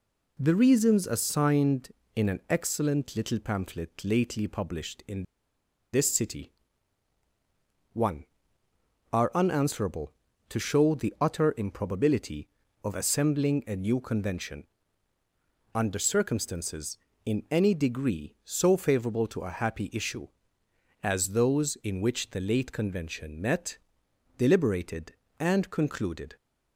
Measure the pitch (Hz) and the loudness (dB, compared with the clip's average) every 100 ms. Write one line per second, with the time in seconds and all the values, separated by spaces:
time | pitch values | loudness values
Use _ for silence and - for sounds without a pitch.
0 | _ _ _ - 139 175 254 247 226 214 | _ _ _ -2 2 6 6 6 6 4
1 | 175 113 - 147 147 147 143 135 - - | 2 -2 -2 2 4 4 4 2 -2 -20
2 | _ - 104 95 - 170 - - 151 143 | _ 0 0 0 -2 -2 -2 -2 0 0
3 | 131 107 110 113 - 101 92 - 82 - | -2 -6 -2 -4 -2 -4 -4 -8 -10 -6
4 | 98 113 117 - 104 - 87 85 - - | 0 0 0 -4 -4 -4 -6 -6 -8 -14
5 | - 98 92 _ _ _ _ _ _ 123 | -10 -8 -8 _ _ _ _ _ _ 0
6 | 151 - 110 73 78 _ _ _ _ _ | 0 0 -4 -6 -16 _ _ _ _ _
7 | _ _ _ _ _ _ _ _ _ 113 | _ _ _ _ _ _ _ _ _ -2
8 | 110 78 - _ _ _ _ _ _ _ | 0 -2 -14 _ _ _ _ _ _ _
9 | _ 117 117 175 185 147 143 - 98 82 | _ 0 2 2 2 2 0 0 -4 -4
10 | 73 _ _ _ _ 117 - 143 151 151 | -10 _ _ _ _ -6 0 4 4 2
11 | 107 - 156 - 156 - 101 - 98 95 | -4 0 -2 2 0 0 -6 -4 -6 0
12 | 143 120 - 73 - _ _ _ 107 90 | 2 2 -2 -12 -12 _ _ _ -6 -4
13 | - - 151 143 143 143 117 98 98 127 | -2 2 2 2 2 0 -2 -4 0 0
14 | - 113 101 90 - 73 - _ _ _ | 0 -2 -2 -4 -8 -12 -16 _ _ _
15 | _ _ _ _ _ _ _ 113 113 98 | _ _ _ _ _ _ _ -2 0 0
16 | - 202 202 113 - 90 82 80 78 - | 0 0 0 -2 -2 -6 -6 -8 -10 -14
17 | _ _ - 107 - 160 202 170 139 120 | _ _ -4 -4 0 2 2 2 0 0
18 | 135 82 76 _ - - 180 185 - 131 | -2 -2 -8 _ -10 0 2 2 2 0
19 | 117 110 113 95 90 - 113 - 101 113 | 0 -2 -2 -4 -8 -4 -4 -4 -6 -4
20 | - - 71 _ _ _ _ _ _ _ | -6 -8 -14 _ _ _ _ _ _ _
21 | 107 98 95 107 123 143 147 - 107 95 | -2 0 2 2 4 2 0 -4 -6 0
22 | 110 - - 95 95 123 135 - 104 90 | 0 0 -6 -4 0 0 0 -4 -4 -4
23 | 82 - 80 78 104 175 - - _ _ | -8 -10 -12 -6 -2 -2 -4 -14 _ _
24 | _ _ _ - 123 180 131 90 87 82 | _ _ _ 0 4 4 4 0 -4 -10
25 | 78 _ _ _ 165 196 185 - 151 - | -10 _ _ _ 2 2 0 -2 -2 -2
26 | 101 82 73 - _ _ _ | -4 -4 -12 -16 _ _ _